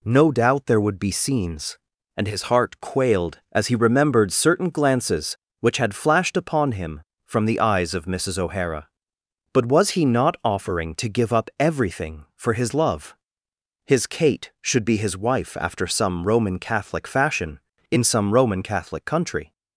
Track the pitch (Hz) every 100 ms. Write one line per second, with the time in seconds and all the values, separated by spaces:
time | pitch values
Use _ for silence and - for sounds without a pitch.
0 | 107 131 160 120 120 139 - 110 104 95
1 | 101 - - 131 87 78 - - _ _
2 | _ - 104 104 - 123 113 - - 139
3 | 131 98 85 - _ 107 - 120 113 127
4 | 151 120 101 - 156 170 185 151 143 127
5 | - 85 73 - _ _ 117 - 113 -
6 | 156 160 175 190 - 156 143 104 82 78
7 | - _ _ 117 110 113 110 98 85 95
8 | 90 92 - 90 87 95 87 78 - _
9 | _ _ _ _ _ - 120 147 208 185
10 | 143 117 147 - 113 98 - 87 82 78
11 | 117 98 113 117 - - 151 147 98 -
12 | 80 78 - _ 120 113 120 139 156 78
13 | - _ _ _ _ _ _ _ - 131
14 | - - 160 101 - _ - 127 107 107
15 | 107 92 110 131 - - 87 - 90 -
16 | 104 87 90 117 104 90 - 110 - 82
17 | - 131 147 - 82 76 _ _ _ -
18 | 120 117 101 117 127 95 - 101 82 80
19 | - 156 175 82 78 _ _